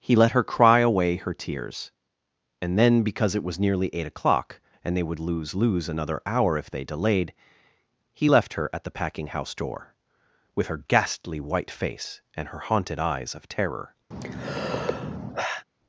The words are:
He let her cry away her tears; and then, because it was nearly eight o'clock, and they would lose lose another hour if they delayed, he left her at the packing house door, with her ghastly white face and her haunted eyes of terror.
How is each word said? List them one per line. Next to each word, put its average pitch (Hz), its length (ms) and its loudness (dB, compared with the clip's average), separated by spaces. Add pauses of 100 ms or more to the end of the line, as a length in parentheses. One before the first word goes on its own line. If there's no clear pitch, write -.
He 123 120 6
let 113 180 8
her 120 120 4
cry 117 360 6
away 92 380 4
her 90 160 -6
tears; - 580 -8 (720)
and 90 180 2
then, 120 240 6
because 101 320 0
it 90 80 -2
was 87 160 -4
nearly 98 320 2
eight 82 160 -4
o'clock, - 540 -2 (200)
and 90 140 -2
they 90 80 0
would 80 160 -4
lose 80 340 -4
lose 92 360 0
another 78 360 -4
hour 104 320 2
if - 120 -6
they 67 160 -6
delayed, 90 480 0 (800)
he 147 160 0
left 135 260 4
her 76 220 -4
at 85 80 -8
the 87 80 -8
packing 80 380 -6
house 71 260 -8
door, - 400 -8 (600)
with 98 120 -2
her 78 180 -8
ghastly 92 560 0
white 76 300 -4
face - 500 -8 (140)
and 80 140 -8
her - 100 -12
haunted 92 400 -2
eyes 71 340 -4
of - 160 -16
terror. 71 460 -6 (1900)